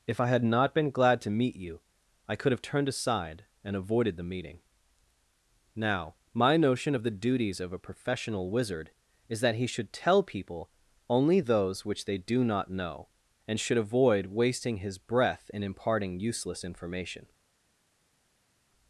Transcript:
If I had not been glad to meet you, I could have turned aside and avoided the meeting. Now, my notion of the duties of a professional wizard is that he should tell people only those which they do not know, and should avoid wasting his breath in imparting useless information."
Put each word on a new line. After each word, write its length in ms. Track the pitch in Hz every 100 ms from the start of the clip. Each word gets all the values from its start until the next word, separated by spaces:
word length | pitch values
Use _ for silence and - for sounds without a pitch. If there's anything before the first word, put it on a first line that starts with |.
| -
If 140 | 117
I 60 | 123
had 160 | 123
not 320 | 117 117 135
been 160 | 165 151
glad 300 | 123 123 120
to 80 | 110
meet 260 | 107 127 -
you, 240 | 87 82 _ _ _ _ -
I 80 | 107
could 160 | 147
have 100 | 120
turned 260 | - 143 139
aside 560 | - - 110 80 90 - _
and 140 | 101 98
avoided 400 | 95 113 113 85
the 60 |
meeting. 380 | 87 92 76 80 _ _ _ _ _ _ _ _ _ _ _ 107
Now, 380 | 110 95 80 _ _
my 240 | 117 123 160
notion 380 | 147 123 156
of 100 | 135
the 80 | 113
duties 480 | 98 117 127 107 90
of 140 | 90
a 60 | 90
professional 720 | - - - - - 104 90
wizard 400 | 113 113 82 80 _ _ _ _
is 120 | 110
that 160 | 120 113
he 100 | 123
should 260 | - 101
tell 300 | - 165 202
people 480 | 190 104 - 85 - _ _ _ -
only 320 | 123 147 190
those 460 | 120 110 95 95
which 200 | 104 98
they 120 | - 98
do 260 | 90 123
not 260 | 120 101 -
know, 380 | 92 90 69 - _ _ _ -
and 120 | 110
should 180 | - 117
avoid 500 | 104 123 131 101 92
wasting 500 | 104 120 123 123 107
his 220 | 101 90
breath 500 | - 120 113 - -
in 100 | 104
imparting 560 | 98 95 117 110 98 90
useless 460 | 110 117 92 85
information." 640 | 92 87 87 90 87 - - _ _ _ _ _ _ _ _ _ _ _ _ _ _ _